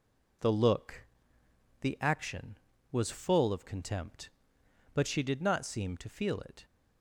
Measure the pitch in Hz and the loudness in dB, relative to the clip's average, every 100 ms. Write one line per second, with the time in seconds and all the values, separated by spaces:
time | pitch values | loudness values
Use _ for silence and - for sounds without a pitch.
0 | _ _ _ _ 117 107 117 104 - - | _ _ _ _ 2 6 4 4 -2 -20
1 | - _ _ _ _ _ _ _ 135 - | -20 _ _ _ _ _ _ _ -4 0
2 | 139 156 - 98 127 104 _ _ _ 127 | 0 0 -4 -10 -12 -18 _ _ _ 0
3 | 113 - - 180 117 95 - 95 - 101 | 0 -2 2 4 4 0 -4 -8 -4 -6
4 | 82 - - _ _ _ _ _ _ - | -6 -14 -20 _ _ _ _ _ _ -2
5 | 139 - 131 135 190 180 - 113 95 90 | 0 -2 -2 0 0 0 -2 -4 -4 -6
6 | 110 - 202 117 - - - _ _ _ | -10 -4 -2 -2 -6 -18 -20 _ _ _